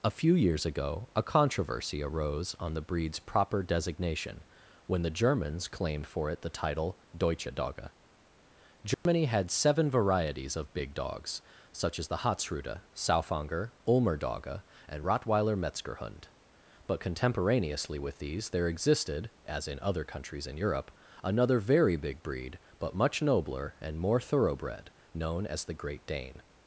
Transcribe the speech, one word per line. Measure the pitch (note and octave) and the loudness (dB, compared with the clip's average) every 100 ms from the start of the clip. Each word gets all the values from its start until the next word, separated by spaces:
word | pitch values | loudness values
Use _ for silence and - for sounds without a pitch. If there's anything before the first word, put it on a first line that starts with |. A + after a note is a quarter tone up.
A | A2 - | 0 4
few | D#3+ | 6
years | F3+ G2 D#2 | 8 6 4
ago | E2 D2 C#2+ D#2 A#2 | 0 0 -2 -2 -2
a | - | -2
controversy | - D#3 C#3+ - D2+ A#1 - D2 | 2 4 4 2 -2 -4 -4 -4
arose | C#2+ D#2 D2+ D2 F2+ - | -2 0 0 -2 -4 -6
on | F2 | -4
the | D#2+ | -4
breed's | D#2 E2+ D#2+ D#2 | -2 -2 -2 -4
proper | - G#2+ G2 G2+ | 0 0 2 0
designation, | F2+ E2+ E2+ D#2+ F2 D#2 - G1+ - - - - - | 2 0 0 -2 -2 -2 -6 -12 -16 -20 -20 -18 -2
when | F2+ | 0
the | E2 | 0
Germans | E2 A#2 C#3+ D2+ E2 - | 2 4 4 0 -4 -8
claimed | - E2 D2+ C#2+ | -4 -2 -2 -4
for | D#2+ D2+ | -2 -2
it | - | -2
the | - | -6
title | - D#2+ D2+ E2 - - | -4 -2 0 -4 -6 -16
"Deutsche | - E2+ E2 - | 0 0 0 -4
Dogge." | C2 B1+ - - - - - _ _ _ - - - | -4 -4 -6 -14 -18 -20 -20 _ _ _ -20 -20 -14
Germany | - - F3 E3+ | -4 0 4 4
had | D3 G#2 F2+ | 4 2 2
seven | - D3 D3 D3+ | 2 4 4 4
varieties | B2 G2 F#2 D#2+ C2+ C2+ | 4 4 4 2 -2 -4
of | D#2+ D2+ | -6 -4
big | - C#2 | -4 -4
dogs, | C#2 C2+ - - - - - - | -4 -6 -6 -10 -12 -14 -20 -18
such | - F2 - | -4 -2 -2
as | D#2+ | -4
the | - | -2
Hatzrude, | B2 G2 - D2+ C2+ A1+ - | 0 -2 -4 -6 -6 -10 -12
Saufanger, | - - E2 - D#2 D2+ E2 A2+ - - | -6 2 2 2 -4 -2 -4 -6 -4 2
Ulmer | B2+ A2+ D#2 | 4 4 2
Dogge, | B1+ G#1 - F2 - - - | -2 -4 -8 -10 -12 -20 -12
and | D2+ | -4
Rottweiler | E2+ A2 A#2 G#2+ G#2+ G2+ | 0 0 2 2 4 2
Metzgerhund; | D#2 - B1+ A1+ A1 G1+ - - _ - - - - | -2 -4 -10 -8 -10 -12 -20 -20 _ -20 -20 -16 -4
but | - | -2
contemporaneously | - E2 A#2+ - F#2 B2 D#2+ D2 - D2 | -2 0 0 2 4 4 2 -4 -4 -4
with | C#2+ - | -6 -6
these | D2 E2+ - | -6 -6 -2
there | F2+ F2 | 0 0
existed, | E2 D3 D3 - D2 A2+ - - | 2 2 2 2 -4 -6 -12 -8
as | D2 D2 | -6 -6
in | C#2+ | -4
other | G2+ E2+ | -2 -2
countries | D2 - C#2 D2 C#2+ | -4 -8 -8 -10 -8
in | C#2+ | -2
Europe, | G2+ C#2 - - - - | 0 0 -4 -18 -20 -6
another | F#2+ G#2+ B2 B2 | 0 4 4 4
very | G2+ D3+ C3 E2 | 4 4 6 2
big | D2 C#2 | -2 -6
breed, | D#2 C2 B1+ - - - | -6 -6 -8 -12 -20 -8
but | E2+ | -6
much | F2 C3+ - | 0 0 2
nobler | D3 A2+ D2 C2 C#2 - | 2 2 0 -6 -6 -8
and | D#2 D#2+ | -8 -4
more | F#2 B2 | 0 0
thoroughbred, | - C#3+ F#2+ C#2 C#2 G#1 - - - | 2 2 2 0 -6 -8 -14 -20 -12
known | D#2+ D#2+ E2+ | -4 -2 -2
as | E2 D#2 | -4 -6
the | - | -6
Great | D2+ D2 C#2+ - | -8 -8 -8 -6
Dane. | D2 B1+ - - - | -6 -6 -14 -20 -20